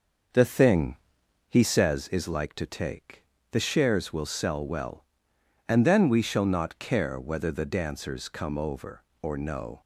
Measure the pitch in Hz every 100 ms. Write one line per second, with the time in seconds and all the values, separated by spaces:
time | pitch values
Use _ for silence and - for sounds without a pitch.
0 | _ _ _ 123 123 - 131 87 65 64
1 | _ _ _ _ _ 123 113 - 87 71
2 | - 92 85 78 76 - 78 - 82 -
3 | - - _ _ _ 117 - 170 135 101
4 | - 80 73 - 95 73 73 78 62 50
5 | _ _ _ _ _ _ - 117 117 208
6 | 165 117 107 110 98 90 82 - - 117
7 | 73 65 67 80 82 76 73 95 78 73
8 | - 65 - - 82 73 76 67 - -
9 | _ _ 80 71 73 69 57 -